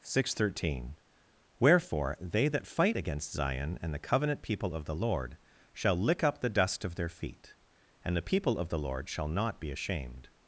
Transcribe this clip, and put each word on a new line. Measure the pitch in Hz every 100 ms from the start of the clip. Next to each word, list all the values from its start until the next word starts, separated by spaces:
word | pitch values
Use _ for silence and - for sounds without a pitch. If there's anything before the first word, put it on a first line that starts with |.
Six | - 131 131
thirteen | - 107 - 82 67 62 71 _ _ _ _ _ _
Wherefore, | 127 175 - 78 69 -
they | 85 104 147
that | 147
fight | - - 196
against | 220 82 73 -
Zion | 80 67 65 71 87
and | 82
the | 73
covenant | - 131 147 147
people | - 104 98
of | 80
the | 76
Lord | 80 117 80 62 - _ - -
shall | - 107 87
lick | 110 175
up | 151 -
the | 123
dust | 101 92 -
of | 95
their | 85 85
feet; | - 65 - - - _ _ _ _
and | 90
the | 87
people | - 190 147 107
of | 85
the | 80
Lord | 71 65 -
shall | - 76
not | 87 113 -
be | 78
ashamed. | 67 - 85 64 64 - _